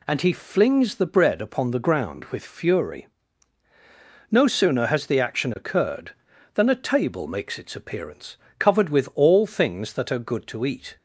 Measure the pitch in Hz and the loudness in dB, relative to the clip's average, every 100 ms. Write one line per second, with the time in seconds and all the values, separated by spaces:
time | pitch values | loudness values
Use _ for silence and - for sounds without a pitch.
0 | - 147 180 - - 185 233 277 240 - | -4 0 0 -2 -4 2 4 4 0 0
1 | 180 190 156 85 98 - 123 120 165 156 | 2 4 4 2 -4 -2 -2 0 0 0
2 | 95 71 - 120 - - 165 185 95 73 | -2 -8 -10 -10 -10 -4 0 0 -2 -8
3 | - _ _ _ _ _ _ _ _ - | -16 _ _ _ _ _ _ _ _ -20
4 | - - _ 220 277 - 185 127 117 147 | -20 -20 _ 2 4 2 2 2 2 -2
5 | - 135 123 - 131 107 - 180 104 71 | 0 0 0 -4 -4 -6 -4 -2 -2 -6
6 | 85 - _ _ _ - 226 254 - 277 | -14 -20 _ _ _ 0 0 0 0 0
7 | 151 90 76 95 - - - - - 107 | 0 -6 -6 -8 -8 -12 -12 -16 -10 -10
8 | 78 - - - _ _ 208 196 175 147 | -10 -14 -20 -20 _ _ 2 2 2 0
9 | 123 - 147 190 220 - 139 90 110 - | 0 2 4 4 2 -2 -2 -2 -8 -6
10 | 127 127 117 113 - 110 135 127 - - | -4 -6 -4 -6 -6 -6 -6 -6 -12 -20